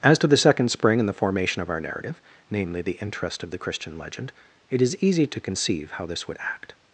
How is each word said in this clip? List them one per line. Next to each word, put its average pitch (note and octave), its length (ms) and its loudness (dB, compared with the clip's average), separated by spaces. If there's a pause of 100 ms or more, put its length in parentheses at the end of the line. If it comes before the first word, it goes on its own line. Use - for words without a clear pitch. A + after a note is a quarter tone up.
As C#3+ 160 8
to E3 80 2
the C#3+ 100 8
second C3 340 4
spring A2+ 280 4
in A2+ 60 2
the G2 80 0
formation F#2+ 480 0
of E2+ 80 -6
our E2 100 -2
narrative, D#2 400 -8 (300)
namely, F2+ 320 -4
the F2 200 -4
interest G2+ 420 -8
of F2 80 -10
the F2 80 -10
Christian - 380 -8
legend, D#2+ 340 -10 (400)
it B2+ 100 2
is B2 180 2
easy E3+ 280 4
to - 120 -8
conceive F2 540 -4
how F2+ 140 -8
this E2 200 -8
would - 120 -10
act. - 340 -10 (200)